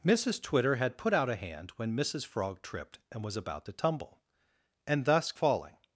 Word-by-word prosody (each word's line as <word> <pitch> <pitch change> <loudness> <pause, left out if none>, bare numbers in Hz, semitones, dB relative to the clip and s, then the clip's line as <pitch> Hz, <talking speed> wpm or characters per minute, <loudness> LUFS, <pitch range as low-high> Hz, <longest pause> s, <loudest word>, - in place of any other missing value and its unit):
Missus 225 +5 +4
Twitter 135 +2 +3
had 125 0 0
put 225 -2 0
out 135 -10 +5
a 120 - 0
hand 90 -3 -10
when 115 -1 -3
Missus 145 +2 -1
Frog 95 -7 -5
tripped - - -10
and 115 - -8
was 105 0 -5
about 110 - -7
to 105 - -11
tumble, 160 +5 -2 0.7
and 145 -2 +2
thus 160 +4 +4
falling. - - +1
130 Hz, 190 wpm, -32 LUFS, 105-155 Hz, 0.7 s, out